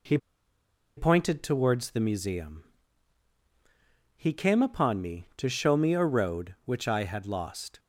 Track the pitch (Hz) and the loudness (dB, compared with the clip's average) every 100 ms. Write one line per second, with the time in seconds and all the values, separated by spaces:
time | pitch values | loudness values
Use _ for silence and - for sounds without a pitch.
0 | - 151 _ _ _ _ _ _ _ - | 2 0 _ _ _ _ _ _ _ -2
1 | 160 175 170 151 - 139 127 123 - 117 | 4 4 4 -4 -2 2 2 2 -2 -2
2 | 110 104 98 90 78 78 - _ _ _ | -2 -2 -4 -6 -8 -14 -20 _ _ _
3 | _ _ _ _ _ _ _ _ _ _ | _ _ _ _ _ _ _ _ _ _
4 | _ _ 160 151 190 220 262 - 135 101 | _ _ -4 0 2 2 2 2 0 0
5 | 90 87 - - 131 - 151 147 156 175 | -4 -8 -12 -6 -4 0 2 4 2 2
6 | 170 123 92 85 90 92 - 123 - 107 | 2 2 0 -2 -8 -12 -6 -4 -2 -2
7 | 95 104 98 95 85 - - - | -2 -6 -6 -6 -6 -10 -16 -18